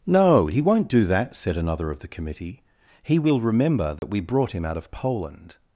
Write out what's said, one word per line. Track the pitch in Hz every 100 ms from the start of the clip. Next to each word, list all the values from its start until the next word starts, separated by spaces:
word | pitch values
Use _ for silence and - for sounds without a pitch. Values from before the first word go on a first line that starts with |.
"No, | - 185 190 143 76
he | 117
won't | 165 226 180
do | 120
that," | 92 92 123
said | - - 85
another | 82 80 80
of | 71
the | -
Committee. | - 78 76 87 - _ _ _ _
"He | - 160
will | 151 135
remember | 113 113 156 135 78
that | 76 -
we | 101
brought | 85 131 127
him | 92
out | 80 80
of | -
Poland." | - 131 117 80 78 85 - _